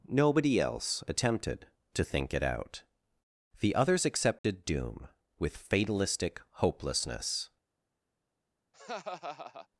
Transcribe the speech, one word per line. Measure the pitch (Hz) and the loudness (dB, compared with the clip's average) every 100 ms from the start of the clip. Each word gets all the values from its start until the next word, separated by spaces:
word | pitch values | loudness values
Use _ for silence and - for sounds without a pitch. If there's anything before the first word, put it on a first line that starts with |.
| - | 0
Nobody | 127 147 143 147 107 | 4 6 6 4 4
else | 65 58 - - - | 2 -2 -4 -6 -2
attempted | - 123 113 - - - _ _ | 0 0 0 -2 -6 -10 _ _
to | - | -2
think | 87 71 67 | 0 0 0
it | 71 | 0
out. | 67 58 - - _ _ _ _ _ _ _ - | 0 -2 -6 -14 _ _ _ _ _ _ _ -2
The | 104 | 0
others | - 143 185 | 2 2 2
accepted | 151 - 123 - 110 92 | 0 2 0 2 -4 -4
doom | - 73 60 55 - _ _ _ | -4 -2 -4 -10 -16 _ _ _
with | 80 | -4
fatalistic | - - 101 107 101 98 - 90 - - | -4 0 0 2 0 0 0 -4 -6 -20
hopelessness. | - 92 - 71 - - 57 - - - _ _ _ _ _ _ _ _ _ _ _ _ _ - 220 190 175 156 180 - - - | 0 0 0 -4 -4 -4 -6 -6 -6 -8 _ _ _ _ _ _ _ _ _ _ _ _ _ -12 -10 -8 -10 -10 -12 -14 -16 -20